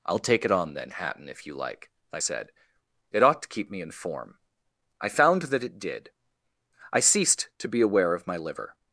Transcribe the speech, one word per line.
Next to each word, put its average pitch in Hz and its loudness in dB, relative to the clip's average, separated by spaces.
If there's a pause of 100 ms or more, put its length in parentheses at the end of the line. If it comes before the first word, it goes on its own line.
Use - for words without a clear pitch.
"I'll 117 0
take 117 2
it 107 2
on, 85 2
then, 65 -10
Hatton, 73 -8
if - -14
you 73 -10
like," 67 -10 (200)
I 80 -6
said. 62 -6 (580)
"It 107 0
ought 143 4
to - -14
keep - -8
me 95 -10
in 80 -10
form." 65 -10 (640)
I 104 -4
found 165 4
that 135 -2
it 101 -12
did. 69 -8 (800)
I 123 4
ceased - 2 (100)
to - -8
be 117 0
aware 98 6
of 87 -6
my 90 -6
liver. 80 -10 (160)